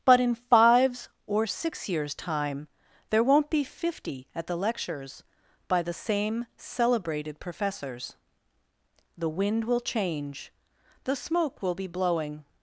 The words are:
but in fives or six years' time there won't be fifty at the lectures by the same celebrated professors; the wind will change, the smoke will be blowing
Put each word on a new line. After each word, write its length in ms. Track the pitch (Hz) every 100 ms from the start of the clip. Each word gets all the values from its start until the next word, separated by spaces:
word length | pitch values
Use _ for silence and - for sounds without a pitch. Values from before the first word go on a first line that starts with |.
but 140 | - 247
in 160 | 247
fives 720 | 233 _ 226 233 240 262 247 - _ -
or 180 | 208
six 420 | 220 - 330 - -
years' 280 | 165 147
time 520 | - - 151 147 139 147 _ _ _ _
there 140 | 220
won't 260 | 240 294 294
be 140 | 302
fifty 640 | 277 - 339 - - 131 -
at 140 | 165 165
the 80 |
lectures 680 | 175 202 233 - 147 135 - _ _ _ _ _
by 160 | 180
the 100 | 170
same 540 | 175 - 202 214 226 240 _
celebrated 840 | - - 240 240 170 151 151 147
professors; 760 | 180 - 202 - 135 123 - - _ _ _ _ _ _ _ _ _ -
the 120 | 165
wind 360 | 160 202 220
will 160 | 220 240
change, 720 | 240 233 185 151 143 139 - _ _ _ _ _
the 120 | - 269
smoke 460 | - 339 311 -
will 120 | 185
be 120 | 175 190
blowing 580 | 180 180 170 151 151 143 _